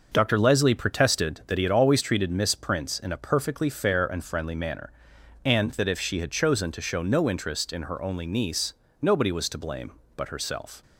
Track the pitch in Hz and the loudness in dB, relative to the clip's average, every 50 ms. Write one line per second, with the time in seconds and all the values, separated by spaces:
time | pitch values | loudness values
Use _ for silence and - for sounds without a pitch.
0 | _ _ - - 110 - 117 107 107 123 143 135 143 135 113 - - - - - | _ _ 2 2 4 4 4 6 6 6 6 6 6 4 2 2 0 -4 4 4
1 | 135 123 - - 85 80 71 - - - 95 90 92 92 98 113 131 139 143 135 | 4 4 4 0 0 -2 -2 -8 -8 -4 -2 0 2 4 6 6 6 6 6 4
2 | - - 120 104 95 87 87 95 104 - - - - - 98 82 69 - - - | 2 0 0 0 2 0 0 0 0 0 -2 -4 -2 -2 -2 -2 -2 -6 -8 -8
3 | - 95 85 - - - 156 143 - - 135 - 160 147 - - - 104 92 90 | -6 -6 -6 -6 -2 0 0 0 0 -2 -4 -4 -4 -4 -4 0 0 2 2 2
4 | 90 - 90 87 - - - 82 82 80 82 82 85 82 69 - 50 - - - | 0 0 -2 -8 -8 -4 -6 -4 -4 -4 -4 -4 -4 -6 -6 -8 -12 -18 -20 -20
5 | - - - - - - - - - 135 120 110 104 110 - - 101 95 92 - | -20 -20 -20 -20 -20 -20 -20 -4 0 2 4 4 2 0 0 0 0 0 0 -2
6 | - - 98 85 85 78 - - 165 160 143 104 95 85 - - - - - 87 | -4 -4 -2 -4 -4 -4 -2 0 2 2 2 0 -2 -4 -6 -6 -8 -4 -4 -2
7 | 85 92 123 165 170 120 92 87 - 80 73 - - - 85 87 76 85 87 - | 0 0 0 2 2 0 -2 -2 -4 -6 -4 -4 -6 -6 -6 -8 -6 -6 -6 -6
8 | 87 95 92 87 85 82 95 123 117 85 80 - - - - _ _ _ _ _ | -4 -6 -4 -4 -4 -4 -2 -2 -2 -2 -4 -4 -6 -6 -8 _ _ _ _ _
9 | - 190 208 156 120 98 85 82 76 - - 76 82 80 69 64 60 50 - - | 2 2 2 2 2 0 0 -2 -4 -6 -8 -8 -8 -8 -8 -8 -10 -12 -16 -20
10 | _ _ _ - 69 - 76 71 - - 73 - - - - - _ _ _ | _ _ _ -10 -8 -8 -6 -8 -6 -6 -8 -8 -10 -14 -18 -20 _ _ _